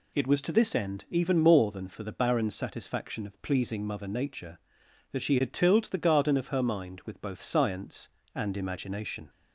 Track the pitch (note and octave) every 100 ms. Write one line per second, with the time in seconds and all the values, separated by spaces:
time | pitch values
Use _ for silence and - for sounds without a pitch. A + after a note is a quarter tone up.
0 | _ D3+ B2+ C#3+ - E3+ A3+ B2 G2 G2
1 | - E3+ E3+ F3 D#3+ D#3+ G#2+ G2 F#2 -
2 | G#2 F#2+ B2 A#2+ A2 - B2 A#2+ - A#2
3 | - - G2 _ - C#3 A#2+ G#2+ G#2 G#2
4 | G2 A2 C#3 - E2+ F2 _ _ _ _
5 | _ C3+ - C3+ C3+ - F3 G#3+ - E3
6 | E3+ D3+ C#3+ C#3 - C3+ B2 G#2 F#2 F#2
7 | - G2+ G2+ F#2 - D#3+ B2 F#2 G2+ -
8 | - _ _ - G#2 G2 F#2+ F#2 G2 G2+
9 | G#2 - D2+ _ _